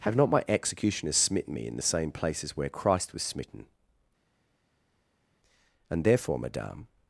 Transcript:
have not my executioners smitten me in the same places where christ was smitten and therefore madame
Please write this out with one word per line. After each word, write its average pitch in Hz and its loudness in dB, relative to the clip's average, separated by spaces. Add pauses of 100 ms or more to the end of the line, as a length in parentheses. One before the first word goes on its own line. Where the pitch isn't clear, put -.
have 107 0
not 131 6
my - 4
executioners 101 0
smitten 92 2
me 57 -6
in 58 -6
the 58 -6
same 80 0
places 78 -4
where 71 -2
christ - 0
was - -10
smitten - -8 (2250)
and 82 -2
therefore 104 4
madame 60 -8 (220)